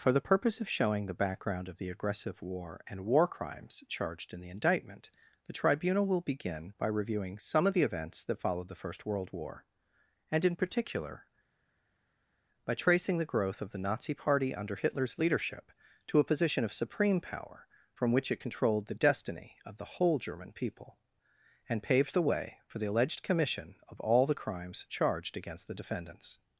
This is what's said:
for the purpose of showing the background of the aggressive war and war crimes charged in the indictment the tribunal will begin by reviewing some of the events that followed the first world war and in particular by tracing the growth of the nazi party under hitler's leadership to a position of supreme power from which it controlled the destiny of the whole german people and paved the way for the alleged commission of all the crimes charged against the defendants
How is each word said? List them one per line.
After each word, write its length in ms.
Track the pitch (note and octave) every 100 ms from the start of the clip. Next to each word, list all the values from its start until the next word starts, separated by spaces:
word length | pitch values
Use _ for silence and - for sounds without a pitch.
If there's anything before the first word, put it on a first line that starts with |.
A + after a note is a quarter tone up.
for 160 | C3 C3
the 120 | -
purpose 340 | G3 A#3+ -
of 60 | G#3
showing 400 | - A2 G#2 G2
the 140 | F#2
background 460 | G2 F#2 - F#2 F#2
of 80 | F2+
the 140 | F#2
aggressive 500 | F2+ G#2 G2+ G2+ F2+
war 400 | F2+ F#2 F2 F#2 -
and 180 | F#2+
war 240 | G2 C#3 E3+
crimes 560 | - D2+ E2 - - -
charged 460 | - E2+ E2 -
in 80 | F2+
the 80 | F2+
indictment 640 | F#2+ E3 F#3 - G2 - _ _ _
the 80 | -
tribunal 540 | - - D3 F3 F#3+ G3+
will 160 | F3+
begin 500 | D#3+ C3+ F#2+ D#2 E2+ -
by 80 | A2+
reviewing 520 | G#2+ G#2 G#2 F#2+ G2+
some 280 | - D#3 F#3
of 80 |
the 80 | F#3
events 420 | B2+ F2 D#2 -
that 160 | - G#2+
followed 280 | G2+ F2+ F2+
the 120 | F#2+
first 240 | F2 F2
world 260 | G#2+ G2+ F2+
war 320 | F2+ D2+ - _ _ _ _ _ _ _
and 160 | D#3+ F3
in 100 | E3+
particular 680 | F3 - - F#2+ D2+ - _ _ _ _ _ _ _ _ _ _ _ _ _ _ -
by 80 |
tracing 420 | A#2+ - F3 - F3
the 80 |
growth 380 | D#3 A#2 F#2+ -
of 100 | G2
the 60 | G2
nazi 360 | G2 G#2+ -
party 400 | - - C#3+ C3+
under 220 | C3+ G#2 G2+
hitler's 420 | - C#3 C3 -
leadership 540 | E3 D3+ - - _ _ _ _ -
to 120 | D3+
a 60 | D3
position 400 | D3 E3 - A2+
of 80 |
supreme 480 | - A2+ - G#3 F#3
power 460 | - - - - - _ _
from 180 | - A#2+
which 180 | A#2+ -
it 120 | A2+
controlled 480 | B2 - A#2+ G#2+ G#2
the 120 | G#2
destiny 600 | D3 - - F2 - -
of 140 | - G#2
the 220 | G2+ -
whole 180 | F3+ C#3+
german 360 | - E2 F#2
people 440 | - A#2 - - _ _ _ _ _ _ _ -
and 140 | A2+
paved 300 | - C3 C#3+
the 140 | F3+ D#3
way 340 | D#2 E2 - _
for 140 | G#2+
the 100 | G#2
alleged 320 | G#2+ C3+ -
commission 540 | - E3+ C#3+ - E2 - -
of 120 | G#2+
all 260 | A2 A#2+ C#3
the 80 |
crimes 540 | D3 - F2+ F2+ - -
charged 480 | - D3+ E2+ - F#2+
against 300 | F2 E2 -
the 80 | G2+
defendants 640 | - F#2+ E2 - - - _